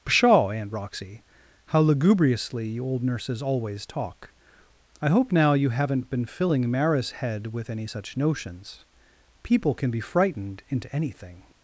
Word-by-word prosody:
"Pshaw, 220 - +6
Aunt 105 -1 -6
Roxy! 100 0 -9 0.4
how 155 0 +4
lugubriously 145 - +3
you 115 +3 -6
old 130 -1 -3
nurses 125 0 -3
always 110 -7 -3
talk! - - -9 0.7
I 150 - +1
hope 250 +6 +3
now 155 -4 +5
you 140 -1 +3
haven't 130 0 -1
been 125 -2 -2
filling 135 -4 0
Mara's 140 0 +1
head 115 -3 -6
with 115 0 -7
any 110 -1 -6
such 105 0 -9
notions 105 - -4 0.6
people 230 - +2
can 130 -1 -3
be 115 - -3
frightened 105 - -1
into 130 -5 -4
anything." 95 - -6
125 Hz, 150 wpm, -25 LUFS, 110-150 Hz, 0.7 s, Pshaw